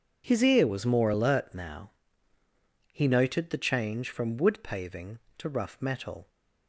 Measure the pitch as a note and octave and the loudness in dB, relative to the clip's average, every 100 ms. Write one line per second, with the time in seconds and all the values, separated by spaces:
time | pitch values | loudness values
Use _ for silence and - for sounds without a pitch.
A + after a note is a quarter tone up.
0 | _ _ - A#3 C4 C4 C3+ G2 A#2+ A#2+ | _ _ 0 4 6 6 4 2 2 4
1 | A2 G#2 A#2+ C3+ - F#2 E2+ D#2 G2 _ | 4 2 2 2 -2 -10 -10 -12 -16 _
2 | _ _ _ _ _ _ _ _ _ - | _ _ _ _ _ _ _ _ _ -2
3 | C#3+ B2 B2+ - E3 C#3+ - B2+ G#2+ A2 | 2 4 2 0 -4 -6 -2 -2 -2 -4
4 | B2 - A#2 A#2 F#3 G#3 - G2 F2+ F2 | -8 -6 -4 0 0 -2 -8 -8 -8 -10
5 | F#2 A2+ _ - D#3+ C3+ G2 - C3 C3 | -14 -16 _ -12 -6 -6 -6 -6 -6 -6
6 | - E2+ - _ _ _ | -8 -12 -16 _ _ _